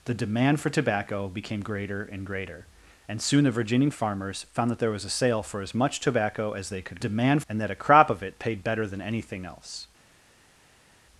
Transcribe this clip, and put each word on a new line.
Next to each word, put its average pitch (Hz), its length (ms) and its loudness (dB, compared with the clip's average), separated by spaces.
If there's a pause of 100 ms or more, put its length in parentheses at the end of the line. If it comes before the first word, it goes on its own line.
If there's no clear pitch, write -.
The 123 100 -2
demand 123 440 2
for 151 120 -2
tobacco 104 580 0
became 101 320 -6
greater 101 500 -6
and 98 140 -8
greater, 92 400 -8 (420)
and 107 120 -6
soon 143 220 4
the 139 80 6
Virginian 120 400 2
farmers 98 640 -4
found 120 180 0
that 113 80 -4
there 113 140 0
was 101 120 -6
a 101 60 -10
sale 117 320 2
for 101 180 -8
as 95 140 -8
much 131 260 0
tobacco 107 520 0
as 98 160 -8
they 95 140 -6
could 90 180 -14
demand, 127 520 2
and 107 120 -2
that 101 100 -2
a 95 40 -4
crop 147 340 8
of 98 120 -2
it 95 180 -10
paid 110 260 -4
better 110 200 0
than 98 160 -8
anything 101 440 -6
else. - 420 -14 (1300)